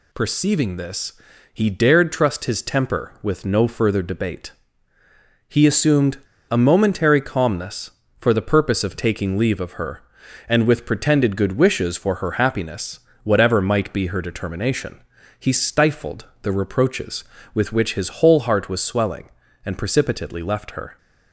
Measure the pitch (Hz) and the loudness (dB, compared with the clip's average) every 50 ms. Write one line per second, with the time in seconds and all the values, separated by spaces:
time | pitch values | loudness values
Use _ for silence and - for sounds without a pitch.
0 | _ _ _ - 117 - - - - 202 214 165 127 98 90 87 87 85 95 - | _ _ _ -4 -4 -4 -2 -2 0 0 0 0 0 -2 -4 -8 -10 -8 -8 -8
1 | - - _ _ - - - - _ _ _ - 110 110 95 - 117 123 156 175 | -10 -10 _ _ -20 -20 -20 -20 _ _ _ -2 -2 -2 2 2 4 4 6 4
2 | 175 156 - - 160 143 - - - - 110 - - - - 135 131 - 101 76 | 4 2 0 0 0 0 0 -4 -4 -4 -4 -4 -4 -2 -2 -2 -2 -2 -4 -6
3 | 67 - - _ - 104 92 - - 98 98 107 117 117 - - 113 104 98 98 | -6 -10 -16 _ -4 -4 -4 -4 -4 0 2 2 2 2 2 0 0 2 2 0
4 | 90 87 92 - 98 90 - - - - _ _ _ _ _ _ _ _ _ _ | -4 -4 -6 -6 -6 -8 -8 -10 -16 -20 _ _ _ _ _ _ _ _ _ _
5 | _ _ _ _ _ _ _ _ _ _ - 151 147 151 143 - - 156 147 143 | _ _ _ _ _ _ _ _ _ _ 2 4 4 6 4 4 2 4 4 4
6 | 139 139 131 - _ _ _ _ _ _ 117 120 120 135 156 196 214 208 185 - | 4 2 0 -4 _ _ _ _ _ _ 2 4 4 6 6 4 4 2 0 0
7 | 165 151 147 143 139 - - 135 127 120 101 85 90 101 - - - - _ _ | 2 2 2 2 0 -2 -2 0 0 0 0 -2 -6 -8 -10 -12 -14 -14 _ _
8 | _ _ _ _ - 123 110 110 - - - 151 151 - 113 - - 95 - - | _ _ _ _ 0 2 2 2 0 2 2 2 4 2 -2 -2 -2 -4 -6 -2
9 | - 117 104 - 101 95 95 101 117 113 104 87 92 87 - - 85 65 69 - | -2 -2 -2 0 -2 -2 0 0 0 0 0 -2 -4 -10 -6 -8 -8 -8 -8 -12
10 | - _ _ _ - - - - - - 117 117 110 117 120 - - - 117 107 | -18 _ _ _ -20 -20 -20 -20 -4 0 0 2 4 4 2 2 2 -6 -4 -2
11 | - 151 151 143 127 110 98 101 104 92 92 110 165 202 - - 92 87 87 - | 2 2 2 4 4 2 2 0 -2 -2 2 2 2 2 4 0 -2 -4 -4 -4
12 | - 98 92 - 95 87 - - 123 131 - - 85 80 76 - - - - - | -2 -4 -4 -2 -4 -6 -2 0 -2 0 -2 -4 -8 -8 -10 -10 -10 -12 -12 -16
13 | _ _ _ _ _ 107 104 101 117 117 117 104 92 95 104 104 98 - - 101 | _ _ _ _ _ 2 4 4 6 4 4 2 2 2 0 0 0 -2 -4 -4
14 | 95 87 92 92 85 87 - - - 85 82 82 107 135 131 - - - - - | -4 -2 -4 -6 -6 -6 -10 -10 -10 -10 -6 -4 -4 -4 -4 -4 -8 -12 -14 -16
15 | _ _ _ _ - - _ _ - 135 127 - - - - - 151 160 143 - | _ _ _ _ -20 -20 _ _ -2 0 0 0 -2 0 2 2 2 2 0 -4
16 | - 78 - - - - _ _ - 104 95 98 98 - - - 127 131 - - | -10 -10 -10 -10 -16 -20 _ _ -6 -2 -2 -2 -2 -2 0 0 0 0 -2 -8
17 | - - - - - - - - - - - 107 104 - 107 113 110 - - 101 | -10 -10 -10 -12 -12 -16 -20 -20 -20 -6 -2 -2 -2 0 0 0 0 0 -2 -6
18 | 92 - - - - 165 165 151 117 120 110 98 95 - 95 92 - - - 120 | -6 -6 -2 4 4 6 6 4 2 0 -2 -2 -2 -4 -6 -4 -4 -2 -2 -2
19 | 113 98 78 67 - - _ _ _ _ _ _ _ 101 92 - - 101 - 147 | -2 -2 -4 -8 -14 -20 _ _ _ _ _ _ _ -8 -6 -4 -4 0 2 2
20 | 143 - 113 - - - - 85 85 90 104 104 - - - - - - - _ | 2 0 -4 -6 -8 -8 -8 -8 -4 -4 -4 -4 -6 -12 -12 -12 -12 -12 -18 _
21 | _ _ _ _ _ _ | _ _ _ _ _ _